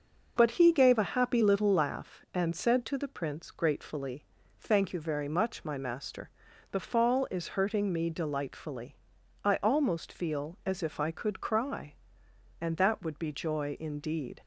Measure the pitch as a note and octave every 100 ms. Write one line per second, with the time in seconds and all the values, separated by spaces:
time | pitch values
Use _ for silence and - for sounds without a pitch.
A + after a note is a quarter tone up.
0 | _ _ _ - A#3 - E4+ E4 B3+ A#3
1 | F#3 B3 B3 A#3 G#3 G3+ G#3 F#3 C#3+ -
2 | - - _ F3+ E3 E3+ A#3 B3+ A#3+ C4+
3 | C#4 - D#3 D3+ - - E3 D3 - D3+
4 | C3+ C3+ _ _ _ _ - G#3 G3 F3
5 | D#3 D3 C#3+ D#3+ A#3 - D#3 C#3 C3 B2+
6 | - - - _ - - _ F#3+ - A#3
7 | A#3+ B3+ C4+ F#3 - - G3 G#3 G3+ E3+
8 | E3+ E3 D#3 C#3+ C#3+ - - B2+ B2+ -
9 | _ _ _ - G#3 G3 A3 D4 C4+ E3+
10 | - - E3+ D3 D3 F3+ - F#3+ D#3 -
11 | D#3 D#3+ G#3+ G3+ - A3 C#4 D#3+ C#3+ -
12 | - - - - - - E3 E3 G3 A3
13 | E3 D3 D#3 C#3+ D#3+ D#3 C#3+ C#3+ D#3 D3
14 | D3+ D#3+ B2+ -